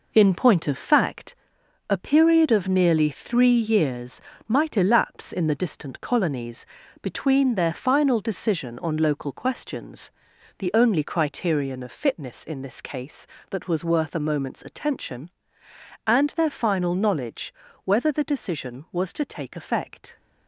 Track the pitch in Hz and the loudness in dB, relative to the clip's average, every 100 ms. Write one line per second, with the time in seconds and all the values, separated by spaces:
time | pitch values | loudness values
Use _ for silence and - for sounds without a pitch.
0 | _ 220 196 180 254 180 - 135 - 285 | _ 6 6 6 4 4 0 -4 2 2
1 | 185 - - - _ _ _ _ - 190 | 2 -6 -18 -20 _ _ _ _ -4 -4
2 | - 302 330 330 311 214 185 185 180 160 | 2 4 6 4 4 2 2 2 4 4
3 | 151 - - 240 247 240 220 220 147 123 | 2 -2 -2 2 4 4 2 2 2 -2
4 | 123 - - - - 247 311 214 185 226 | -10 -14 -18 -20 -2 0 0 0 4 2
5 | - - - 185 156 147 170 - 139 131 | 0 -8 -8 -2 0 0 -4 -6 -12 -12
6 | - 247 180 131 120 117 - - - - | -2 0 0 -2 -6 -10 -18 -20 -20 -10
7 | 185 - 269 269 269 202 170 160 - 277 | -8 -2 2 4 2 2 0 0 0 2
8 | 285 233 226 196 - 190 123 120 165 156 | 2 0 -2 -2 -2 -2 -4 -6 -4 0
9 | 156 143 147 - 254 247 - 123 117 113 | 0 0 -6 -4 -4 -4 -8 -8 -8 -12
10 | - _ _ _ - _ 190 226 240 175 | -12 _ _ _ -20 _ 0 2 4 2
11 | 147 - 147 - 180 151 139 127 123 - | 0 0 -2 0 -2 0 -2 -6 -10 -2
12 | 202 - 135 - - 139 131 - - 131 | -4 -2 -10 -10 -10 -8 -8 -12 -10 -10
13 | 131 - - - - 190 - 160 165 165 | -10 -14 -20 -20 -8 -8 -2 -2 0 0
14 | 156 160 147 151 135 - - - 294 269 | 0 -2 -2 -2 -4 -8 -14 -6 -4 -4
15 | - 123 165 _ _ _ - - - - | -8 -10 -12 _ _ _ -20 -20 -20 -8
16 | - 240 285 - 311 - 220 190 175 180 | 0 2 2 0 -2 0 0 2 0 0
17 | 208 160 120 - - _ - _ - 214 | 0 0 -4 -8 -14 _ -20 _ 0 2
18 | 311 285 285 285 - 160 127 123 160 175 | 2 0 -2 -2 -2 -6 -6 -10 -8 -4
19 | 185 - 294 - 135 170 - 208 - - | -4 -4 -6 -6 -8 -10 -2 -2 -2 -16
20 | - - _ _ | -20 -20 _ _